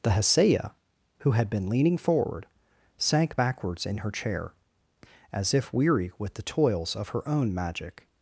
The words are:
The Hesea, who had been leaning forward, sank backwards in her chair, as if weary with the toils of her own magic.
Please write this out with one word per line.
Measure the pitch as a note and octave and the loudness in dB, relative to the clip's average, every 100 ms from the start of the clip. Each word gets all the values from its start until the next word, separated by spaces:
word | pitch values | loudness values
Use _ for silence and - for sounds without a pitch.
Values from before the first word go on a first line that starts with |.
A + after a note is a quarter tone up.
The | A#2 | 2
Hesea, | G2 G#2 - G3+ C3 - _ _ _ _ _ | 2 4 4 4 4 -2 _ _ _ _ _
who | C#3+ | 2
had | A2 G#2+ | 2 0
been | G#2+ F#2 | -2 0
leaning | A#2+ D#3+ F3 | 2 2 2
forward, | - D#3+ - - - _ _ _ _ _ | 2 0 0 -6 -14 _ _ _ _ _
sank | - D3+ D#3+ - | 0 2 2 2
backwards | B2 - F#2+ F2 G2 | 0 0 -6 -4 -4
in | G2+ | -4
her | G#2 | -4
chair, | - A2+ F2 E2 _ _ _ _ _ - - _ | -4 -4 -4 -6 _ _ _ _ _ -20 -20 _
as | G2+ G2 | -4 0
if | C3+ - | 0 0
weary | A#2+ D3+ C3 F2+ - | 0 2 2 0 -6
with | G#2 - | -8 -8
the | |
toils | - - C#3+ F#2 E2 G#2+ | -6 2 2 2 -4 -6
of | G#2+ | -6
her | A#2+ C#3 | -6 -2
own | D3+ A#2 | 0 0
magic. | F2+ F2 E2+ E2 - _ _ | 0 -4 -6 -12 -16 _ _